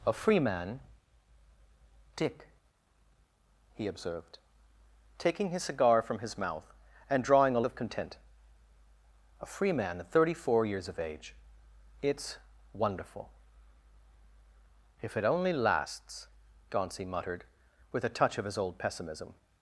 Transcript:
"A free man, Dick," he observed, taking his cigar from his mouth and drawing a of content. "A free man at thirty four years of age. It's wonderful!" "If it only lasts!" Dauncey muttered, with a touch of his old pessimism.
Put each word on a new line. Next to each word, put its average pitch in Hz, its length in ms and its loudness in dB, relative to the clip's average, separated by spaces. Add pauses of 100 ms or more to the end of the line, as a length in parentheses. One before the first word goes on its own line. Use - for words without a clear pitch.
"A 113 60 4
free 214 260 4
man, 101 400 -2 (1400)
Dick," - 340 -4 (1300)
he 110 100 -6
observed, 85 540 -8 (800)
taking 175 320 0
his 175 120 -6
cigar 123 400 6
from 113 180 -6
his 110 180 -10
mouth 85 360 -6 (360)
and 139 120 2
drawing 135 320 6
a 120 120 2
of 123 100 -2
content. 101 440 -8 (1200)
"A - 60 -8
free 196 260 -2
man 92 260 -2
at - 140 -12
thirty 160 200 6
four 113 320 2
years 98 220 -2
of 87 140 -8
age. 78 340 -8 (680)
It's - 380 -4 (340)
wonderful!" 101 600 -4 (1700)
"If 113 160 -6
it 101 80 0
only 175 280 2
lasts!" - 760 -2 (420)
Dauncey 95 340 -4
muttered, 90 400 -6 (460)
with 127 140 -2
a - 120 -4
touch 127 220 2
of 104 60 -4
his 101 120 -4
old 92 220 -4
pessimism. 85 560 -6 (260)